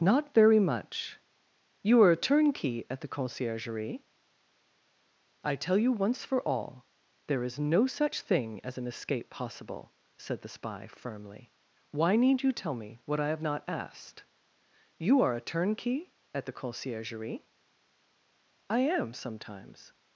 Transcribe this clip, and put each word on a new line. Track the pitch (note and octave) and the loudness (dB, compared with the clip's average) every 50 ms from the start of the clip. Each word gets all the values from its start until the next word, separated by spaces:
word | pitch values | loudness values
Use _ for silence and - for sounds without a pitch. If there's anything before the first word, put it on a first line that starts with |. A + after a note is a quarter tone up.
| E3 | 6
"Not | F3+ A3+ C#4+ D4 - - | 4 4 4 0 4 6
very | A3+ G#3+ A3 A3 | 8 8 8 8
much. | G#3+ G3+ E3 B2 G#2+ - _ - - - - - - _ _ _ _ _ _ _ _ _ _ _ _ - | 6 6 4 2 -2 -4 _ -8 -8 -8 -8 -12 -16 _ _ _ _ _ _ _ _ _ _ _ _ 2
You | G3+ A#3+ A#3+ | 4 8 8
are | G#3+ F3+ | 8 8
a | E3 | 6
turnkey | E3 - - C#4 D4+ D4+ D4 C4+ - - C3+ A#2 A#2 - _ | 4 4 4 4 6 6 4 2 2 -2 -2 -2 -2 -4 _
at | C3 C3 | -6 -6
the | - | -6
Conciergerie?" | C#3 - - C3 A#2+ - - C3 A#2 A2+ A2+ - A#2+ A2+ A2 G#2+ A2+ - C#4 _ _ _ _ _ _ _ _ _ _ _ _ _ _ _ _ _ _ _ _ _ _ _ _ _ _ _ _ - | -8 -4 -4 -4 -4 -2 -4 -4 -2 -2 -4 -6 -6 -4 -4 -4 -4 -6 -8 _ _ _ _ _ _ _ _ _ _ _ _ _ _ _ _ _ _ _ _ _ _ _ _ _ _ _ _ -4
"I | D3+ C#3+ | -4 -2
tell | C3+ - F3+ F#3 | -2 0 0 2
you | G#3 A3+ B3+ | 4 4 2
once | B3 G3+ G3 G#3+ B3 - - | 2 2 0 0 0 -2 -4
for | - C4+ B3+ | -2 -2 -2
all, | - - C3+ A#2 G#2+ - - B2 _ _ _ _ _ _ _ _ _ | 0 0 -2 -2 -2 -6 -12 -16 _ _ _ _ _ _ _ _ _
there | - C#3+ B2+ B2 | -2 -2 0 0
is | B2 A#2+ C#3 | -2 -2 -2
no | D3 D3 D#3+ F#3 B3+ | 0 2 4 4 4
such | B3+ - - G3 G3 - - | 2 0 0 -2 -2 -2 -6
thing | - - G3 C#3+ A#2 A2+ A2 - - | -2 0 0 0 0 -2 -8 -8 -8
as | B2+ B2 C3 | -8 -8 -6
an | B2 | -8
escape | B2 A#2+ - - - C#3+ A#2+ - _ | -8 -8 -10 -4 -4 -4 -4 -4 _
possible," | - - B2+ A#2 - - - - G2 - - - _ _ _ _ _ | -8 -8 -8 -8 -8 -12 -12 -10 -10 -10 -12 -16 _ _ _ _ _
said | _ - - B2+ G#2+ | _ -8 -8 -8 -8
the | - A2 | -8 -14
spy, | - - - A2+ G#2 G2 G#2 | -14 -10 -10 -10 -10 -10 -12
firmly. | G#2+ - - - B2 A2 G#2 G#2 G2+ G2+ A2+ A#2 _ _ _ _ _ _ _ _ _ | -16 -18 -12 -12 -12 -10 -10 -12 -14 -16 -16 -20 _ _ _ _ _ _ _ _ _
"Why | - D3 D#3+ F3 G3+ | -2 0 2 4 4
need | A3+ B3 C4 C4+ B3 | 4 4 4 4 4
you | - C4+ | 2 0
tell | B3+ - - E3+ C3 | 0 0 -4 -4 -4
me | A#2 G#2+ G#2 A2+ A#2 _ | -4 -6 -10 -14 -14 _
what | - D3 D3+ | -4 -2 0
I | D3 | 0
have | D3 D#3 D3+ D#3 | -2 -2 -2 -2
not | D#3 D3 D3 - | -2 -2 -4 -4
asked? | - D#3+ C3+ F#2 - - - - - _ - - _ _ _ _ _ _ _ _ _ _ _ _ _ _ | -6 -6 -6 -6 -8 -12 -18 -20 -20 _ -20 -20 _ _ _ _ _ _ _ _ _ _ _ _ _ _
You | _ D#3+ F#3 C4+ C#4 | _ 2 4 4 4
are | F#3+ C3 A#2+ | 4 4 2
a | A#2+ | -2
turnkey | - - - E3 F3 G3+ G#3+ - - A#3+ B3 D4 F4+ _ _ _ _ _ - | -6 -4 -2 0 0 0 -2 -2 -2 -4 -4 -4 -6 _ _ _ _ _ -8
at | C#3+ C3+ | -6 -6
the | C3+ B2+ | -6 -10
Conciergerie?" | - - B2 A#2 - - C3+ A#2 A2 A2+ - A#2 A2 A2 A#2 F#3 D#4 _ _ _ _ _ _ _ _ _ _ _ _ _ _ _ _ _ _ _ _ _ _ _ _ _ _ | -6 -8 -8 -8 -6 -8 -6 -6 -6 -8 -8 -8 -8 -8 -8 -8 -10 _ _ _ _ _ _ _ _ _ _ _ _ _ _ _ _ _ _ _ _ _ _ _ _ _ _
"I | G#3 B3 | 0 0
am | C4 C#4+ F#4 E4+ G3+ A2+ A#2+ | 0 0 0 -2 -4 -4 -8
sometimes." | - - B2+ A2 G#2 - - G#2 F#2+ G2 - G#2 - - - _ _ _ _ _ | -10 -10 -8 -10 -10 -12 -14 -14 -14 -14 -18 -20 -20 -20 -20 _ _ _ _ _